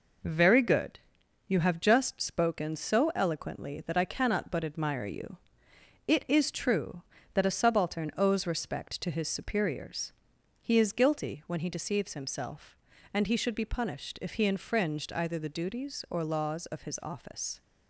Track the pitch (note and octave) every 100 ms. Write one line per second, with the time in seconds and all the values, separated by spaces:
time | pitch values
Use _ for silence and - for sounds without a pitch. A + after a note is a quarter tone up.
0 | _ _ F3 D#3+ F3 B3 A#3 C3+ C#2+ -
1 | _ _ _ _ _ F#3 F3 E3+ G#3 B3
2 | C4 - - - E3+ - D#3 D#3 - A#3
3 | D4+ - F#3 D3+ - - C#3+ C#3+ - F3
4 | F3+ - B3+ F3+ - E3+ D#3+ D#3 D#3 C3+
5 | G#2 A1+ - - _ _ _ - - _
6 | - D4+ - D4+ C#4+ - - F#3+ A2+ F3
7 | - - _ - F#3+ - A#3 A3 F3 -
8 | D#3 - G3 G3 F3+ D#3+ - C#3 - -
9 | F3+ D#3+ D3+ - - G#3 G3+ B2+ - -
10 | - _ _ _ _ _ - A3+ G#3+ -
11 | C4 D4 B2 D3 - E3+ F3 E3+ - G#3
12 | G3 D3+ C#3 - B2 D3+ - _ _ -
13 | - G3+ G3+ A3+ B3 G#3+ A3 - A3+ C3+
14 | - - - - G3+ F#3+ - A#3 E3+ D3+
15 | - - E3+ E3 D3+ E3 F3 A#3+ C#4 -
16 | - F3 D#3+ D#3 D3+ D#3+ - D3+ - C#3
17 | - D#3 - - - - _ _